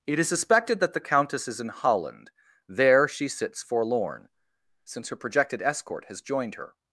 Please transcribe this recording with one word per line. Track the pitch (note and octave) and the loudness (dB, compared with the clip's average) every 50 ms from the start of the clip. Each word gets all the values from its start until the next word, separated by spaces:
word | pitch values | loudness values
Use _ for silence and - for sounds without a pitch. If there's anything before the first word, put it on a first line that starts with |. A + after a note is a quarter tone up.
| _ | _
It | - D3 D3+ | -2 0 0
is | E3 | 0
suspected | - F3+ D#3+ - _ A3+ A3+ A#3 A#3+ A#3 F#3+ | 0 0 -4 2 _ 4 4 4 0 0 0
that | F#3 E3 | 0 0
the | - D#3+ | -2 -6
Countess | - - D3 C#3+ C#3+ C#3+ - C3 - C3 | -2 2 2 2 2 2 -4 -8 -6 -8
is | A2+ A2+ | -8 -8
in | A#2+ A2+ | -8 -10
Holland; | G2+ - - C3 A2+ F#2+ D#2+ C2 A#1 A1 G#1+ - _ _ _ _ _ _ _ | -10 0 2 2 2 2 0 -6 -12 -14 -20 -20 _ _ _ _ _ _ _
there | - F#2 G#2 C3+ C3 B2+ C3+ D3 C#3 | -10 0 4 6 6 8 6 6 2
she | - - C#3+ C#3 | 0 -6 -6 -6
sits | - - - - - - | -4 -6 -6 -6 -6 -12
forlorn, | - - B2 A#2 A2+ A2+ B2 A#2+ G2+ E2 C2+ A1 G1+ _ _ _ _ _ _ _ _ _ _ _ _ | -8 -2 -2 0 0 0 0 -2 -2 -4 -6 -12 -18 _ _ _ _ _ _ _ _ _ _ _ _
since | - - B2 A2+ - | -16 -14 -14 -10 -10
her | C3 | -12
projected | - - A#2+ G#2 C#3+ C#3 - - G#2+ | -8 -8 0 2 2 2 2 -2 -2
escort | - C#3 D3 - - - F2+ C2+ - | -2 -2 -2 -4 -8 -8 -10 -10 -10
has | - G2+ - | -12 -16 -14
joined | _ - C3+ C3+ B2+ A2 G2 | _ -4 -4 -4 -4 -6 -8
her. | E2+ C#2 - _ _ _ _ | -12 -14 -16 _ _ _ _